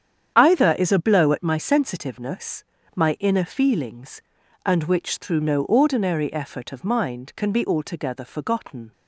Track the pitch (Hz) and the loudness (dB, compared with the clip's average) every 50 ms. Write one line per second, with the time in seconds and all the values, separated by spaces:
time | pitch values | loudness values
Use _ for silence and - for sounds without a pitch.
0 | _ _ _ _ _ _ _ - 262 330 370 - 254 175 143 - 180 170 202 180 | _ _ _ _ _ _ _ 6 6 6 6 6 4 2 4 2 2 2 2 2
1 | - 226 202 185 160 147 147 - - 165 160 160 - - 285 294 269 - - - | 4 4 4 6 6 4 2 0 0 -2 -2 -2 0 2 2 2 2 0 -6 -8
2 | - 139 - - 120 127 180 - - - - - _ _ _ _ _ _ _ 180 | -8 -8 -8 -6 -8 -8 -8 -8 -8 -8 -8 -8 _ _ _ _ _ _ _ 0
3 | 160 156 151 _ 196 202 190 190 180 - - - 269 277 247 170 135 113 117 120 | 0 0 0 _ 0 0 2 2 0 -2 -2 0 2 2 2 0 -2 -6 -10 -14
4 | 127 - - - _ _ _ _ _ _ _ _ _ 190 180 170 151 156 180 175 | -14 -14 -16 -16 _ _ _ _ _ _ _ _ _ 0 0 0 2 0 0 -2
5 | - - - - - - 170 156 151 151 147 143 - - 202 254 294 294 285 233 | -2 -6 -10 -10 -6 -4 -2 -2 0 0 0 0 0 2 4 4 4 4 2 0
6 | 196 185 170 156 151 143 - 151 139 - - 135 120 - 139 123 - 196 240 240 | 0 0 0 -2 -2 -2 -4 -6 -8 -8 -10 -12 -10 -10 -12 -8 -4 -2 -2 -2
7 | 185 135 123 123 127 - _ - 208 208 196 233 - - 180 156 147 - 175 151 | -2 -4 -6 -10 -12 -16 _ -6 -4 -2 0 -2 0 0 -2 -2 -2 -6 -8 -6
8 | - 135 123 - 123 - - 151 143 - 139 - - - - 123 117 110 _ _ | -6 -6 -6 -8 -12 -10 -10 -8 -4 -4 -4 -4 -6 -12 -14 -14 -14 -14 _ _
9 | _ | _